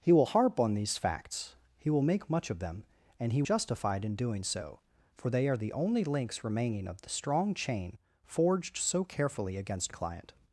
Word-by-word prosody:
He 170 - +5
will 165 -3 +10
harp 225 - +4
on 110 -3 +4
these 105 0 0
facts; - - -3 0.2
he 155 - -2
will 145 -2 +4
make 175 +5 +2
much 165 +1 0
of - - -4
them; 95 +3 -7 0.3
and 115 -1 -1
he 140 +4 +3
justified 110 - 0
in 105 -1 -2
doing 110 -5 -2
so, 95 - -3 0.3
for 125 - -3
they 130 +2 +3
are 130 -2 +2
the 110 -1 -5
only 200 - +2
links 140 -6 -2
remaining 110 -3 -1
of 90 +3 -11
the - - -16
strong 170 +8 +1
chain 105 - -4 0.3
forged 175 +2 +2
so 180 +1 +3
carefully 135 - -2
against 100 -2 -3
client. 85 0 -8
120 Hz, 195 wpm, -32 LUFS, 105-165 Hz, 0.3 s, will